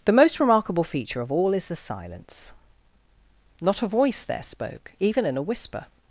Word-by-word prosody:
The 205 - +5
most 290 +10 +7
remarkable 220 - +3
feature 135 -6 -5
of 120 - -8
all 185 +6 +2
is 190 -2 -2
the 170 - -7
silence. 90 - -7 1.1
Not 195 +7 0
a - - +1
voice 250 +4 +3
there - - -6
spoke, - - -2
even 215 +5 +1
in 135 - -2
a - - -1
whisper. 230 +9 -1
195 Hz, 175 wpm, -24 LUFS, 140-230 Hz, 1.1 s, most